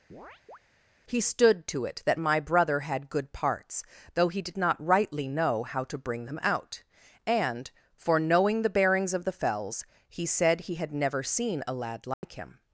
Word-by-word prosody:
He 245 -1 -1
stood 220 -6 +5
to 135 -5 -3
it - - -7
that - - +3
my 155 -1 +3
brother 155 -1 +3
had 140 -2 -5
good 140 -2 -3
parts, - - -3 0.3
though 175 +1 +4
he 195 +3 -4
did 180 0 -9
not 175 -5 +1
rightly 180 -6 +2
know 135 -5 0
how 130 +1 -4
to 145 +2 -8
bring 120 -2 -6
them 145 +6 -9
out; - - -1 0.4
and, 135 - 0 0.2
for 165 -1 +2
knowing 185 +8 +4
the 220 - +3
bearings 190 -1 +3
of 180 -1 -2
the 190 - -1
Fells, 105 - -3 0.2
he 170 - -6
said 165 0 +3
he 175 0 -6
had 160 -3 -6
never 140 -2 -1
seen 190 - -1
a 125 - -3
lad 115 -3 -7
like - - -8
him. - - -14
160 Hz, 185 wpm, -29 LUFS, 140-185 Hz, 0.4 s, stood